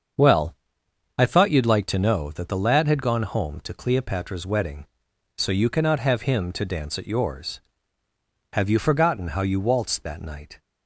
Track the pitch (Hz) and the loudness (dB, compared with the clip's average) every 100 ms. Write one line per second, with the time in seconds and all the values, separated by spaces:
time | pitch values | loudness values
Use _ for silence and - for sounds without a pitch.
0 | _ - 143 90 78 - _ _ _ _ | _ 4 6 6 0 -10 _ _ _ _
1 | _ - 127 170 196 147 117 107 98 95 | _ 0 4 4 6 4 4 2 2 0
2 | 101 98 73 - 87 95 107 139 151 147 | 2 2 -2 -8 -4 -2 2 2 2 0
3 | 127 117 107 113 78 78 - - 123 127 | 0 -2 -2 -2 -4 -6 -12 -6 -2 -2
4 | - 92 87 90 92 104 87 73 73 _ | -2 -6 -4 -8 -2 -2 -2 -8 -16 _
5 | _ _ _ - - 95 117 - 156 151 | _ _ _ -8 -2 2 2 2 0 0
6 | 131 123 - 123 90 - 98 87 76 - | 0 0 0 0 -2 -4 -4 -4 -6 -8
7 | 87 113 98 71 - - _ _ _ _ | -4 -2 -2 -4 -12 -12 _ _ _ _
8 | _ _ _ _ _ - 101 107 - 143 | _ _ _ _ _ -2 2 2 2 2
9 | 165 117 90 85 98 98 101 127 104 - | 2 0 -4 -2 0 0 0 0 -2 -6
10 | 80 73 80 73 76 - _ _ | -6 -10 -10 -12 -14 -20 _ _